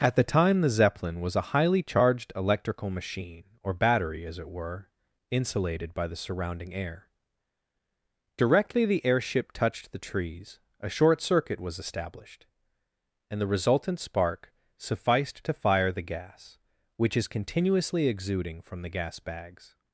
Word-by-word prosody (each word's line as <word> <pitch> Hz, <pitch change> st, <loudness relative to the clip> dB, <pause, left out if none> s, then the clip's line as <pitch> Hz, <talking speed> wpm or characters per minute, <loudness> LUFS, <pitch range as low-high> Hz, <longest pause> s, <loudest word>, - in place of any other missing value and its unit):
At 125 Hz, -, +4 dB
the 125 Hz, -, +7 dB
time 170 Hz, +10 st, +5 dB
the 150 Hz, -, +4 dB
Zeppelin 100 Hz, -7 st, +2 dB
was 90 Hz, 0 st, -4 dB
a -, -, -1 dB
highly 175 Hz, +6 st, +4 dB
charged 125 Hz, -5 st, +3 dB
electrical 105 Hz, +2 st, -1 dB
machine 90 Hz, -2 st, -8 dB, 0.2 s
or 95 Hz, -, -3 dB
battery 90 Hz, -5 st, +2 dB
as 80 Hz, +2 st, -10 dB
it 80 Hz, -, -11 dB
were, 90 Hz, +2 st, -9 dB, 0.4 s
insulated 90 Hz, -10 st, -2 dB
by 85 Hz, -1 st, -3 dB
the 85 Hz, -, -10 dB
surrounding 85 Hz, 0 st, -6 dB
air. 95 Hz, -4 st, -8 dB, 1.2 s
Directly 205 Hz, -, +4 dB
the 200 Hz, -, +1 dB
airship 125 Hz, -2 st, +1 dB
touched -, -, -2 dB
the -, -, -10 dB
trees 85 Hz, +1 st, -7 dB, 0.2 s
a -, -, -6 dB
short 160 Hz, 0 st, +5 dB
circuit 170 Hz, -4 st, +1 dB
was 90 Hz, -2 st, -7 dB
established, -, -, -10 dB, 0.8 s
and 105 Hz, -, -6 dB
the 105 Hz, -, 0 dB
resultant 125 Hz, -, +2 dB
spark 85 Hz, -, -2 dB, 0.2 s
sufficed 125 Hz, +3 st, 0 dB
to 160 Hz, -, -1 dB
fire 95 Hz, -9 st, +3 dB
the 90 Hz, -, -6 dB
gas, 85 Hz, +2 st, -11 dB, 0.4 s
which 115 Hz, 0 st, +1 dB
is 115 Hz, -, 0 dB
continuously 170 Hz, -, +1 dB
exuding 95 Hz, -6 st, -4 dB
from 90 Hz, -1 st, -12 dB
the 85 Hz, -, -8 dB
gas 85 Hz, -2 st, -6 dB
bags. 85 Hz, +2 st, -13 dB
100 Hz, 150 wpm, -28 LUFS, 85-125 Hz, 1.2 s, the